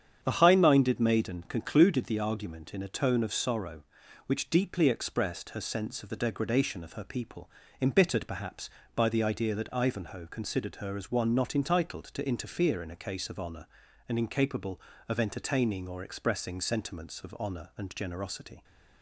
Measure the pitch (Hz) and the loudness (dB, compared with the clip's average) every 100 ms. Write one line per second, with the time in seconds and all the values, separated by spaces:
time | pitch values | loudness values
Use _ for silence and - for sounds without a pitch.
0 | _ _ - - 175 190 165 139 127 117 | _ _ -2 6 8 10 8 8 6 4
1 | 113 113 110 87 - 117 - 143 190 139 | 4 4 0 -8 -4 -6 2 6 8 6
2 | - 107 107 104 101 80 78 101 98 - | 0 -2 -2 -4 -6 -10 -10 -8 -8 -2
3 | 135 123 110 - - 117 90 78 - _ | 2 2 0 -2 -2 -2 -4 -10 -18 _
4 | - - - - - 175 196 - 147 - | -20 -20 -4 -4 2 2 2 2 2 2
5 | - - 95 87 - 110 - 117 107 - | -2 0 0 -2 -10 -8 -6 -4 -4 -6
6 | 101 107 117 101 110 123 139 90 82 - | -10 -4 -4 -2 0 2 0 -4 -8 -10
7 | 98 127 117 - - - - - 131 196 | -8 -8 -8 -12 -16 -20 -20 -2 2 4
8 | 175 117 - 95 98 - - - - - | 4 2 -2 -8 -8 -10 -16 -16 -8 0
9 | 113 113 107 104 113 104 110 123 123 104 | 2 2 0 0 -2 -2 -4 0 0 -2
10 | 85 92 82 - 104 135 104 - 98 101 | -10 -10 -10 -8 -4 -4 -4 -6 -6 -6
11 | 92 120 113 120 127 143 139 175 175 80 | -2 0 2 2 2 0 2 0 0 -8
12 | - - 135 120 139 - 170 95 82 85 | -8 -6 -2 -4 -4 0 0 0 -6 -8
13 | - 95 - 90 87 80 - - - _ | -6 -6 -6 -6 -6 -8 -14 -20 -20 _
14 | - 117 113 - 139 95 95 92 - - | -4 -2 0 0 0 0 -6 -8 -14 -20
15 | - 113 107 - - 135 117 95 92 90 | -4 0 0 -2 -2 2 2 0 -6 -8
16 | 92 - 120 101 - 90 - 113 - 87 | -8 -2 -2 -2 -4 -6 -2 -2 -4 -10
17 | 76 - 87 - 104 87 82 - 95 - | -10 -12 -12 -6 -6 -6 -10 -8 -8 -6
18 | 95 87 98 - - - _ - _ _ | -6 -4 -6 -8 -12 -18 _ -20 _ _